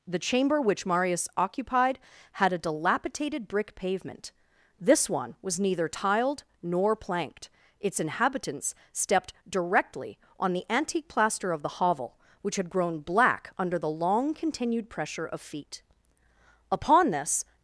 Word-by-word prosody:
The 180 0 -3
chamber 270 - +3
which 205 -10 +1
Marius 175 -1 +2
occupied 255 +6 +1 0.3
had 190 -2 +3
a - - 0
dilapidated 195 - -1
brick 205 +2 -3
pavement; 185 0 -6 0.5
this - - +6
one - - -4
was 190 -1 -1
neither 185 -4 +1
tiled 230 - 0 0.2
nor 180 +5 +2
planked; 175 - -6 0.3
its 195 -2 -1
inhabitants 265 - -1 0.2
stepped - - +2
directly 190 - 0 0.2
on 190 -1 +1
the 180 - -3
antique 300 +6 0
plaster 215 -5 +2
of 160 -3 -3
the - - -6
hovel, 175 -10 0 0.2
which 205 +1 -3
had 190 -4 -3
grown 175 -3 -1
black 190 +11 +3
under 180 -2 -1
the 160 -2 -3
long 200 - +1
continued 240 -9 -3
pressure 155 0 -5
of 160 - -9
feet. 150 -2 -12 0.9
Upon 335 +4 +6
this - - +1
190 Hz, 140 wpm, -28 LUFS, 175-245 Hz, 0.9 s, this